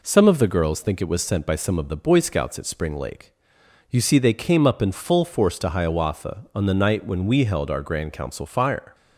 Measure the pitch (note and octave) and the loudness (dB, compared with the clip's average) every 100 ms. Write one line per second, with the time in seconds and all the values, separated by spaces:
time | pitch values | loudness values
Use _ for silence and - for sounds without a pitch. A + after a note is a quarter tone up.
0 | - G#3 G#3 E3 G#2+ F2+ D#2 D#2 - F#2 | 4 6 6 6 2 2 0 0 -4 -4
1 | F2 F2 - F#2 D2+ D#2+ - F2 C#2+ D2+ | -2 -2 -2 -4 -2 -4 -2 -4 -4 -6
2 | D3+ F3 - - B1 - - - E2 D2 | 2 2 2 -4 -4 -8 -12 -6 -6 -6
3 | B1 - - _ _ _ _ _ _ B2+ | -8 -12 -20 _ _ _ _ _ _ -2
4 | - D3 B2 A2 - E3+ C#3 - G2+ - | 2 4 4 0 0 4 4 2 -2 -2
5 | - F3 E3 - F#2+ - F2+ F2+ E2 E2 | 0 0 2 0 0 0 -4 -2 -2 0
6 | D#2+ D2+ - G2+ - G2+ G2+ F#2+ G2+ G#2+ | -2 -4 -12 -14 -10 -4 0 2 2 0
7 | A2+ F2+ G2 C3+ A#2 E2+ D2 C#2+ C#2+ D#2 | -4 -4 0 0 2 -2 -2 -4 -4 -6
8 | D#2 - C2 - D2+ - C3 B2 - _ | -6 -8 -12 -10 -8 -2 -2 -4 -10 _
9 | _ | _